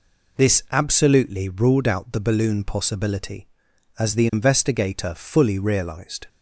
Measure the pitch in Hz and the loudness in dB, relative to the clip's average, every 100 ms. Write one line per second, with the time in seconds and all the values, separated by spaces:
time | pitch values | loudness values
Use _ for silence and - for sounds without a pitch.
0 | _ _ _ - 131 - - 135 147 - | _ _ _ 2 2 2 0 -2 0 2
1 | 147 135 - 95 95 92 123 135 123 95 | 6 4 2 -4 -6 0 2 4 2 -2
2 | - 113 104 110 113 104 98 101 - 98 | -4 -4 0 0 0 -2 -2 -4 -4 -4
3 | 104 98 - 101 - _ _ _ _ - | -4 -4 -8 -14 -16 _ _ _ _ -4
4 | 110 104 117 110 127 135 - 117 98 95 | -2 2 2 4 2 2 0 -2 -4 -4
5 | 90 80 - 160 123 95 101 101 87 80 | -8 -10 -2 2 2 0 -2 -2 -4 -10
6 | - - - _ | -14 -16 -16 _